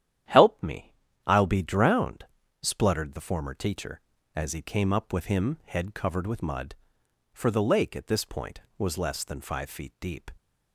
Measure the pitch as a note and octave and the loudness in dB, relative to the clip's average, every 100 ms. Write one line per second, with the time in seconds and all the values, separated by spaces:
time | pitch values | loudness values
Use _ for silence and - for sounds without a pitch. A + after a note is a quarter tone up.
0 | _ _ _ C3 C3 _ E2 C2 - _ | _ _ _ 8 8 _ -8 -8 -14 _
1 | _ _ - G2+ F#2+ G2 E2 F#2+ B2+ A#3+ | _ _ 4 4 6 2 0 2 4 4
2 | B1 - - _ _ _ - - G#2+ D#2+ | -2 -8 -20 _ _ _ -8 2 2 2
3 | D2+ D#2+ - F2 C#2+ C2 G#2 - - - | -4 -10 -4 -4 -4 -6 -6 -6 -10 -14
4 | _ _ _ - D#2 E2 - G#2+ G2 G2+ | _ _ _ -8 -6 -8 -4 -2 0 0
5 | - F#2 - G2 G#2+ D#3+ - - F#2 - | -2 -6 -2 -2 0 -6 -6 -6 -6 -6
6 | F#2+ F2 F#2 A2+ D#2+ C2+ C#2 - _ _ | -4 -4 -6 -6 -6 -6 -10 -16 _ _
7 | _ _ _ - B2 G#2+ G#2 G#3 - - | _ _ _ -4 0 2 2 2 0 -6
8 | - G#2+ - - A1+ - _ _ F#2 F2 | -2 -2 -2 -10 -10 -14 _ _ -4 -2
9 | D#2+ - - C#2 - C#2 C#2 - C2+ _ | -4 -4 -10 -10 -8 -8 -8 -12 -14 _
10 | F#2 D#2+ - - _ _ _ | -10 -10 -14 -20 _ _ _